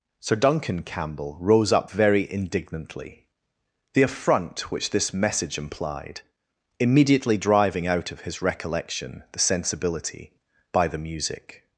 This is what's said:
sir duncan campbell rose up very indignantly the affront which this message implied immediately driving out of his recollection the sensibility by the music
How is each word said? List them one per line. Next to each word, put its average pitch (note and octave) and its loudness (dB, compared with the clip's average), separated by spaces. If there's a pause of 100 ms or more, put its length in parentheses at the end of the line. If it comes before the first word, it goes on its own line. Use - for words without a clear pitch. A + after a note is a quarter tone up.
(180)
sir - 0
duncan G#2+ 2
campbell D#2 -8
rose G#2 4
up F2+ 0
very G2+ 2
indignantly E2 -8 (680)
the C3+ 6
affront - 0
which - -6
this - -2
message F#2+ -4
implied D2 -10 (600)
immediately C3 6
driving F#2+ 2
out F2 0
of - -16
his - -10
recollection E2 -4
the - -10
sensibility E2+ -4 (400)
by F2+ 4
the D#2 -4
music - -8 (140)